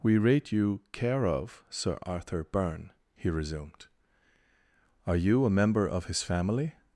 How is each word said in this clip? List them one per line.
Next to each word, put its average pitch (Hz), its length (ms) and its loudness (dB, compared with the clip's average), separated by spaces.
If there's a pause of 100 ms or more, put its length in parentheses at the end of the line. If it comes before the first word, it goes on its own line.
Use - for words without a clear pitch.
"We 110 140 6
rate 123 340 2
you 104 300 0 (100)
care 127 340 -2
of 78 440 -2
Sir - 340 -4
Arthur 87 400 -6
Byrne," 82 480 -4 (220)
he - 160 -2
resumed; 76 580 -6 (1160)
"are 90 100 0
you 104 300 4
a 113 40 2
member 104 380 4
of 90 180 -4
his - 180 -4
family?" 104 500 -2 (220)